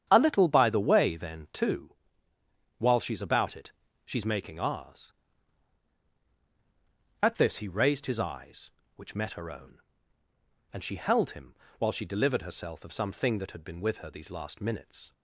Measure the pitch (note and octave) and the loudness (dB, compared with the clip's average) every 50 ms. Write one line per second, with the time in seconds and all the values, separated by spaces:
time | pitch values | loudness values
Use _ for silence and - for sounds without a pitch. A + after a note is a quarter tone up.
0 | _ _ F#3+ A3+ C4 D#4 - G#3 F#3 D#3 - C#3 B2 A2+ G#2 G#2+ G2+ C3 G3+ G#3 | _ _ 6 8 8 6 6 6 4 6 8 6 6 6 4 2 4 6 4 6
1 | D3 G2 E2 D#2+ E2+ D#2+ D#2+ D#2+ D#2 - - - A#3 A#3+ G#2+ C#2+ C#2+ C#2+ _ _ | 4 2 0 -4 -8 -8 -8 -10 -12 -14 -4 -2 0 0 0 -2 -6 -16 _ _
2 | _ _ _ _ _ _ _ _ _ _ _ _ _ _ _ _ G#2+ B2 B2 A#2+ | _ _ _ _ _ _ _ _ _ _ _ _ _ _ _ _ 2 4 4 4
3 | - - A2+ F#2 G2 E2 A#2+ A#2+ G#2+ F2+ - D#2+ - - _ _ _ _ _ _ | 2 -2 -4 -6 -2 0 2 0 0 -2 -6 -14 -16 -18 _ _ _ _ _ _
4 | _ - - G#2+ F#2+ A2 A2 G2+ - - D#2+ E2 G2+ C#3 C#3 E2+ C2+ C#2 C2+ - | _ -6 -6 -4 -2 -2 -2 -2 -4 -8 -8 -4 -4 -4 -4 -6 -10 -16 -20 -20
5 | - - _ _ _ _ _ _ _ _ _ _ _ _ _ _ _ _ _ _ | -20 -20 _ _ _ _ _ _ _ _ _ _ _ _ _ _ _ _ _ _
6 | _ _ _ _ _ _ _ _ _ _ _ _ _ _ _ _ _ _ _ _ | _ _ _ _ _ _ _ _ _ _ _ _ _ _ _ _ _ _ _ _
7 | _ _ _ _ - A3+ - - C#3+ G#2+ - - G#2+ G2 E2+ G2+ A#2+ C#3+ D3 - | _ _ _ _ 0 0 4 4 2 2 2 -2 -8 -6 0 2 2 2 2 0
8 | - - A#2+ G#2+ F#2+ E2 C#2+ C2 C2 B1+ - - - - _ _ _ _ _ - | -2 -4 -2 -2 -2 -4 -4 -10 -12 -16 -16 -16 -16 -16 _ _ _ _ _ -18
9 | G2+ - - G#2 G#2+ G#2 - - E2+ E2 D2 C2+ - - - _ _ _ _ _ | -16 -8 -6 -4 -4 -4 -6 -10 -8 -8 -10 -10 -14 -20 -20 _ _ _ _ _
10 | _ _ _ _ _ _ _ _ _ _ _ _ _ _ - G2+ - - G2 E2+ | _ _ _ _ _ _ _ _ _ _ _ _ _ _ -10 -8 -6 -6 -8 -4
11 | - - A#3 B3 E3 - - D2+ C2 C2 - _ - - _ _ A2+ G#2+ G#2+ - | 0 2 2 2 2 0 -4 -14 -16 -18 -20 _ -20 -20 _ _ -2 -2 0 -2
12 | G#2+ E2+ G2 G2+ B2 C#3+ B2+ G#2 E2+ F2 - - - E2+ D#2+ - - E2 - - | -6 -4 0 0 2 2 2 0 -4 -6 -8 -8 -8 -8 -10 -12 -12 -10 -4 -4
13 | A2 G2 F2+ - - B2+ A2+ G2+ F#2+ - - F2 D#2 - E2 E2+ F#2+ A2 G#2+ - | -4 -4 -2 -2 0 0 0 0 -4 -6 -10 -14 -12 -12 -10 -4 -4 -4 -4 -4
14 | - D#2 D2+ D#2+ D#2 - F2 E2+ D2+ D2+ - - G2+ A2+ A2+ C#2+ - _ - - | -10 -12 -12 -12 -12 -10 -10 -10 -10 -10 -10 -6 -4 -4 -4 -4 -8 _ -16 -18
15 | - - _ _ | -18 -18 _ _